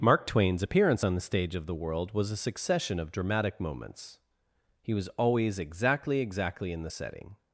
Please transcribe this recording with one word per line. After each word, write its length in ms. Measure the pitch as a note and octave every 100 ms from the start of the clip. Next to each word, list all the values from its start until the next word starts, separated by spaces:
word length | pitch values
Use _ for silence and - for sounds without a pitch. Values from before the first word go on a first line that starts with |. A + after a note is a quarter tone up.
Mark 220 | A2 D#3+
Twain's 380 | - A#2 F#2+ F2+
appearance 420 | G2 F#3 G3+ A2+
on 140 | G2+ F2+
the 60 |
stage 340 | - G2 F2 F2
of 100 | D#2
the 80 |
world 380 | E2 E2 D#2+ F2+
was 180 | G#2 G2+
a 80 | G#2+
succession 640 | - - - F3 - F2
of 100 | D#2+
dramatic 500 | - F#2 G#2+ G#2 -
moments. 600 | E2+ C2 G#1 - - - _ _ _ _ _ _
He 100 | -
was 140 | G#2 F#2 -
always 400 | A#2+ A#2+ A2+ G2
exactly 640 | D2+ E2+ B2 C#3+ D3+ C#3
exactly 520 | A#2 F#2+ F2+ - F#2
in 120 | E2+
the 80 | D#2+
setting. 480 | - A#1 - - G2+ _